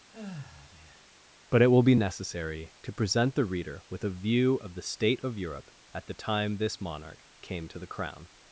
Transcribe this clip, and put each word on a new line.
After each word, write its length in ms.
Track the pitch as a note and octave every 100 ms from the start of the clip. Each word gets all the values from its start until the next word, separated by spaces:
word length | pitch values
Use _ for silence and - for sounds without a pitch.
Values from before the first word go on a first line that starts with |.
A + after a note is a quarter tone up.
| _ A3 G3+ E3 C3 - C#2 - - - - - - - -
But 140 | A#2
it 80 | B2
will 120 | B2
be 120 | B2
necessary 800 | B2 G2 - F#2+ F2 D#2+ D#2 E2 -
to 100 | -
present 420 | G#2+ G#2 A#2+ B2+
the 120 | C#3 G#2+
reader 360 | F2+ E2 D2 -
with 160 | F#2
a 60 | G#2
view 460 | F2+ G#2 A#2+ B2+ C3
of 180 | G2+
the 80 | F2+
state 420 | - - A2 B2
of 140 | B2+ A2
Europe 340 | E2+ C#2+ - - -
at 120 | F2 -
the 80 |
time 440 | G2 - G#2 G#2 G2+
this 220 | G#2+ -
Monarch 440 | G2+ D2+ D#2 - - -
came 260 | - F2+ D#2+
to 120 | E2+
the 60 | F2
crown. 420 | - E2 C#2+ F2 - -